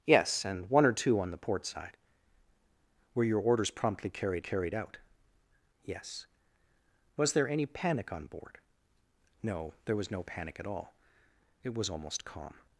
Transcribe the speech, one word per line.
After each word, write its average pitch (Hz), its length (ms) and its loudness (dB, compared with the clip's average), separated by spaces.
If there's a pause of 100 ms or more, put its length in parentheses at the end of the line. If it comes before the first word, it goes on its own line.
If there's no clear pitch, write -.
"Yes, 127 380 6
and 92 260 -4
one 143 160 8
or 123 80 6
two 110 260 2
on 90 120 -2
the 85 60 -8
port - 280 -2
side." - 320 -10 (1160)
"Were 120 100 2
your 110 160 4
orders 110 300 4
promptly 104 400 -2
carried 92 360 -2
carried 90 360 -2
out?" 107 240 -6 (840)
"Yes." - 420 -10 (920)
"Was 147 160 2
there 139 160 4
any 147 180 0
panic 147 460 -2
on 82 140 -8
board?" - 320 -14 (840)
"No, 82 320 -4 (100)
there 107 120 2
was 101 140 -4
no 92 120 -4
panic 82 380 -8
at 87 60 -8
all. 98 280 -8 (680)
It 123 120 -4
was 104 160 0
almost 78 340 -6
calm." 73 300 -10 (240)